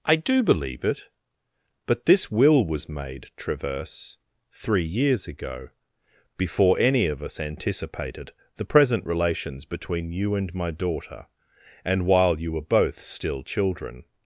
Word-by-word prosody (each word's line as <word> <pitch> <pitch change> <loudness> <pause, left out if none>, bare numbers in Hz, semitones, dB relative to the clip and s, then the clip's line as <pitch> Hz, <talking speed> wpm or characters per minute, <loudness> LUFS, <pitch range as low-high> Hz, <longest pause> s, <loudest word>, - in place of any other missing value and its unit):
"I 155 - +6
do 260 +12 +2
believe 70 - +1
it; - - -2 0.8
but - - -1
this - - +6
will 135 +2 +6
was 80 -1 -4
made, 70 -3 -8
Traverse, 70 -1 -5 0.3
three 95 -6 -1
years 120 - +1
ago, 65 -1 -9 0.7
before 95 0 +3
any 130 -2 +4
of 75 -4 -3
us - - -7
anticipated 75 -1 -5 0.2
the - - -5
present 140 -6 +5
relations 85 -5 -2
between 85 -1 -5
you 100 +4 -1
and 95 -3 -3
my 85 -2 -3
daughter, 85 +1 -5 0.6
and 95 0 +1
while 90 -3 +5
you 85 0 -4
were 80 -1 -3
both 75 - +2
still 65 - -2
children. 90 -10 -3
85 Hz, 140 wpm, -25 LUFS, 75-105 Hz, 0.8 s, I